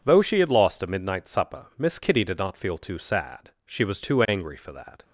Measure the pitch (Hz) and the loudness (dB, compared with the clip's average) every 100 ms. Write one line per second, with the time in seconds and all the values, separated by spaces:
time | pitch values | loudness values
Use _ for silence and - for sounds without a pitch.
0 | 131 180 202 208 170 120 95 - 90 92 | 8 6 6 2 4 6 4 2 -4 -4
1 | 95 95 - - 87 - - - 160 - | -2 -4 -4 -4 -4 -8 -18 -4 -4 -2
2 | - 123 95 92 95 - 98 85 - 87 | 0 0 0 -4 -6 -4 -6 -6 -8 -10
3 | - 101 65 62 - _ _ - 104 98 | -4 -4 -4 -16 -20 _ _ -4 -4 -4
4 | - 135 110 101 80 67 - 67 - - | -2 0 2 0 -4 -12 -16 -18 -20 -20
5 | _ | _